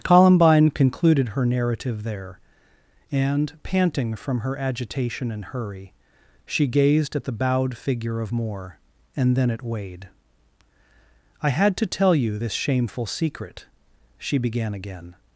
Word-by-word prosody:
Columbine 170 -4 +8
concluded 135 0 +3
her 125 +4 -1
narrative 120 -2 -2
there, 95 -4 -8 0.7
and, 140 +2 0
panting 150 -12 0
from 125 +2 -4
her 130 +4 -4
agitation 125 -2 -4
and 105 -2 -8
hurry, 100 -5 -9 0.5
she 150 - +1
gazed 145 +3 +2
at 145 - -3
the 135 - -4
bowed 130 +1 -1
figure 115 -3 -3
of 115 0 -5
Moore, 100 -8 -6 0.4
and 125 -1 +3
then 125 -2 +2
at 115 +1 -7
Wade. 100 -5 -8 1.3
"I 150 - +1
had 190 +8 +3
to 220 - 0
tell 190 -2 +3
you 110 -7 -1
this 115 -1 -5
shameful 125 -3 -1
secret," 160 - -5 0.5
she 140 - -2
began 120 -4 -2
again. 90 -3 -12
125 Hz, 135 wpm, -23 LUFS, 110-140 Hz, 1.3 s, Columbine